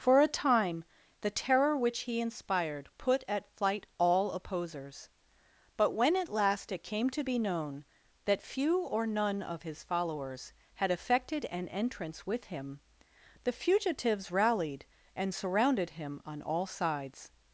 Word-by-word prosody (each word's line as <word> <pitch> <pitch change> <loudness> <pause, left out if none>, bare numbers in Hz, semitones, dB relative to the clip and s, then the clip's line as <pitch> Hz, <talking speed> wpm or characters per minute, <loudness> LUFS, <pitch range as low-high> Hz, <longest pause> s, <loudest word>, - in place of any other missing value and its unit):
For 260 +2 +8
a 295 - +8
time 220 - +3 0.4
the 210 - +1
terror 270 +7 +4
which 240 -2 +1
he 235 0 0
inspired 180 -10 -2
put 260 +1 +2
at 205 -1 -4
flight 200 -1 0
all 175 +3 +4
opposers, 170 -7 -7 0.7
but 215 - +5
when 250 +10 +4
at 370 -2 0
last 200 -4 +1
it 185 -3 -4
came 225 +5 -1
to 295 +3 -2
be 260 -2 0
known 160 -10 -2 0.4
that 200 -1 +3
few 315 +7 +1
or 225 -10 -1
none 210 -2 0
of 170 -3 -7
his 160 -3 -9
followers 150 -7 -3 0.2
had 195 -1 +1
effected 250 - +1
an 175 0 -5
entrance 190 -6 -4
with 235 +5 -3
him, 140 -4 -9 0.6
the 245 - +1
fugitives 255 - +1
rallied 185 -9 +2 0.3
and 190 0 -2
surrounded 195 +1 +2
him 145 -2 -9
on 150 -1 -9
all 165 +5 -1
sides. 150 -8 -4
200 Hz, 150 wpm, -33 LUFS, 170-240 Hz, 0.7 s, For